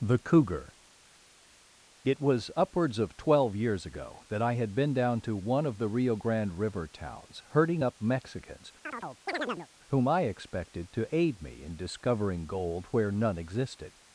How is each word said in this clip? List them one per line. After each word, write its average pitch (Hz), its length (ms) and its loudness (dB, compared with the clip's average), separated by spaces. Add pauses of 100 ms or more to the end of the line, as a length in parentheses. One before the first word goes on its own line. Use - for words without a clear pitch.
The 117 140 4
Cougar 92 600 4 (1300)
It 135 160 0
was 139 380 2
upwards 165 400 2
of 107 200 -2
twelve 139 380 4
years 104 300 0
ago 69 440 -12
that 107 120 -2
I 120 140 2
had 113 180 -2
been 139 220 0
down 123 260 2
to 113 140 -2
one 123 320 0
of 113 100 -4
the 113 100 -2
Rio 120 280 2
Grande 107 420 0
River 98 300 -2
towns - 640 -14
herding 165 340 4
up 127 180 -2
Mexicans, 104 720 -4 (1160)
whom 131 180 4
I 170 180 4
expected - 680 -6
to 110 180 -2
aid 160 300 2
me 64 220 -12
in 82 120 -10
discovering 92 720 -2
gold 90 460 -4
where 107 200 2
none 101 280 0
existed. 92 560 -6 (200)